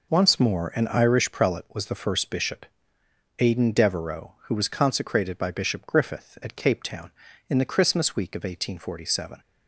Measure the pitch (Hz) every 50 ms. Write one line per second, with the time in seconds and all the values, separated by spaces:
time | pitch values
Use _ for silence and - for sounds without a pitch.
0 | _ _ 156 175 196 - - - 131 113 98 85 85 - - - 113 - - 120
1 | 120 120 123 127 - - - - 110 92 87 82 - _ - 107 - - 104 -
2 | - 104 92 - - _ - 90 - - - _ - - _ _ _ _ _ _
3 | _ _ _ _ _ _ _ - 127 117 117 120 123 113 104 - 110 101 92 87
4 | 82 80 80 78 - - _ _ _ - 117 104 104 - - - 143 135 - -
5 | 123 - - 110 95 92 90 _ 95 90 85 - 95 - - - _ - - 156
6 | 131 - - - - _ - - - - _ - - 143 117 - - - - 85
7 | 82 80 _ _ - - - _ _ _ 139 131 131 - - - 180 - - 170
8 | 151 - - - 92 - - 87 82 95 90 _ - - 92 87 - - 87 82
9 | 82 - - - 82 82 - - _ _ _ _ _